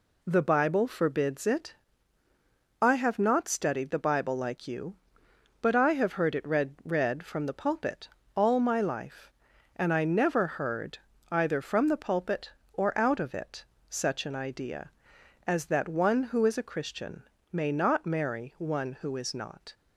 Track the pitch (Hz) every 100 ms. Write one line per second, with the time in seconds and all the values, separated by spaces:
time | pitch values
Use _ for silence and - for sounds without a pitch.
0 | _ _ - 180 156 151 151 185 247 -
1 | 160 139 139 135 208 294 - - _ _
2 | _ _ _ _ _ _ _ _ 233 262
3 | 247 220 202 285 - - 165 135 135 156
4 | 151 143 131 131 123 123 - 123 170 208
5 | _ _ _ _ _ _ 226 233 269 294
6 | 208 - 165 147 143 151 139 139 165 160
7 | 127 139 - 156 147 - 277 254 - -
8 | - _ _ - 214 247 240 233 190 117
9 | 127 - - _ _ _ _ - 175 160
10 | 160 180 311 240 170 - 135 117 107 -
11 | _ _ _ 170 160 143 - 208 302 302
12 | - 180 180 202 - _ _ - 196 -
13 | 233 285 143 - - - - _ _ -
14 | 151 135 151 135 135 131 131 73 - _
15 | _ - - _ - 175 - 151 170 160
16 | 185 240 254 240 220 226 - - 143 -
17 | - - - _ _ 170 147 147 196 302
18 | 170 160 143 113 123 _ 160 151 131 131
19 | 151 131 123 123 113 - - - _